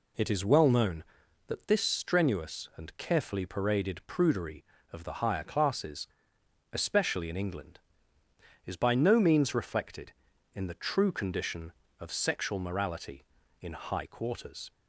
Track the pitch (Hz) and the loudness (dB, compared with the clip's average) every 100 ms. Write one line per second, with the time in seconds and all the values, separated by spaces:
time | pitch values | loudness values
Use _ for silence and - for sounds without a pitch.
0 | _ - 110 98 98 151 151 123 107 82 | _ -4 0 0 4 6 8 6 4 -2
1 | - _ _ _ _ - - 208 - - | -12 _ _ _ _ -10 0 0 2 -4
2 | - 175 156 98 80 - - - 82 - | 0 4 4 2 -4 -10 -12 -12 -14 -12
3 | - 165 - 98 92 - 101 104 95 87 | 0 0 0 -4 -4 -2 2 2 0 -6
4 | - - 175 104 82 73 _ _ _ 85 | -8 2 2 2 -4 -10 _ _ _ -10
5 | 82 76 117 90 78 147 147 - 78 73 | -8 -2 0 0 -2 0 0 0 -8 -10
6 | - _ _ _ _ _ _ 98 - 202 | -14 _ _ _ _ _ _ -6 2 2
7 | 190 92 85 87 98 80 71 - _ _ | 2 -2 -4 -4 -4 -6 -12 -20 _ _
8 | _ _ _ _ - _ - 92 123 120 | _ _ _ _ -20 _ -12 0 2 4
9 | 165 233 185 156 139 120 - 107 - - | 6 6 6 6 4 0 -2 -4 -4 -14
10 | 71 _ _ _ _ 101 95 85 - - | -14 _ _ _ _ -6 -6 -6 -2 2
11 | 202 - 95 82 - 85 82 _ _ _ | 2 0 -4 -2 -4 -8 -10 _ _ _
12 | 85 - - 156 - 98 92 92 98 82 | -10 -4 -4 -2 -4 -4 -2 -2 -2 -4
13 | - 69 _ _ _ _ 90 82 - 92 | -10 -14 _ _ _ _ -12 -10 -6 -6
14 | 73 - 117 117 - - - _ | -6 -8 -6 -6 -12 -14 -16 _